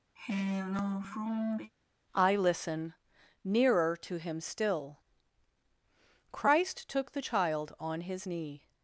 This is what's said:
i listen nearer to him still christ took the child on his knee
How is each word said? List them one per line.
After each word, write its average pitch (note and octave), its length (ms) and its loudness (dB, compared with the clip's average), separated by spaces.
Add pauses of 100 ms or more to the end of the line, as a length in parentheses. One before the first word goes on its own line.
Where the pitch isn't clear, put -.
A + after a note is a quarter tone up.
(2250)
i F#3+ 200 6
listen E3 600 0 (500)
nearer F#3+ 520 4
to F3 200 -8
him D#3+ 240 -4
still D#3 580 -2 (1300)
christ - 580 2
took C4+ 240 -2
the C#4 100 -4
child D#3 580 0
on D#3+ 220 -4
his F#3 260 -6
knee D#3+ 400 -6 (180)